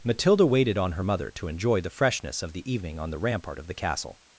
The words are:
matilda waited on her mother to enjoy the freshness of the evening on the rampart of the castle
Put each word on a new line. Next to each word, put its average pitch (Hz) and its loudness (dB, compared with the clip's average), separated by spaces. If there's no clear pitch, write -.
matilda 180 4
waited 123 4
on 92 2
her 92 -2
mother 92 0
to - -8
enjoy 95 2
the 87 -6
freshness - -2
of 82 -10
the 92 -8
evening 90 -4
on 80 -4
the 78 -4
rampart 98 -4
of 76 -14
the 90 -8
castle 71 -6